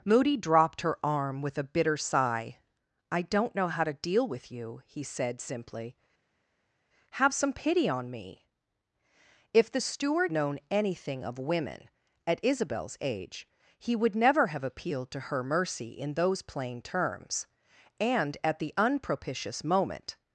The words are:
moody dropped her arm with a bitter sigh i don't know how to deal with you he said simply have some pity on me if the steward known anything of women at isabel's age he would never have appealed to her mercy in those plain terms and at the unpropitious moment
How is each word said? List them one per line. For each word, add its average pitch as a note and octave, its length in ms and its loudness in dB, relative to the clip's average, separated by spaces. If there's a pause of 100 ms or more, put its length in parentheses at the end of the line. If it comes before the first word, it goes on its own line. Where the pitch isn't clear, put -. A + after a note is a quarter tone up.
moody C4 320 6
dropped D#3+ 460 4
her E3 220 0
arm C#3 400 0
with C#3+ 160 -4
a D3 40 -2
bitter D#3 320 2
sigh B2 600 0 (540)
i F3 100 0
don't G#3 320 0
know F#3+ 140 0
how D#3+ 160 0
to D3+ 180 -2
deal G#3+ 260 2
with C3+ 240 -8
you A#2+ 360 -10
he D3 160 -10
said B2 360 -4
simply A#2 560 -10 (1160)
have C4+ 220 2
some C#4 220 0
pity D#4 340 2
on B2+ 220 -2
me G#2 380 -12 (1040)
if A3 180 6
the C4+ 100 -2
steward D#4+ 520 0
known C#3+ 280 0 (100)
anything F3+ 540 -2
of B2 160 -6
women C3+ 500 -2 (380)
at E3+ 160 0
isabel's D#3+ 560 0
age G#2 480 -6 (320)
he A#3 160 -2
would A3 180 2
never B3 340 4
have D3 180 -6
appealed C3 460 -4
to C#3+ 80 -6 (120)
her C3+ 100 0
mercy C3+ 500 -2
in C#3 240 -6
those F#3 260 0
plain B2 400 -8
terms - 680 -4 (500)
and G3+ 460 0
at D#3 160 0
the D#3 180 -4
unpropitious F#3+ 880 -2
moment D#3 540 0 (180)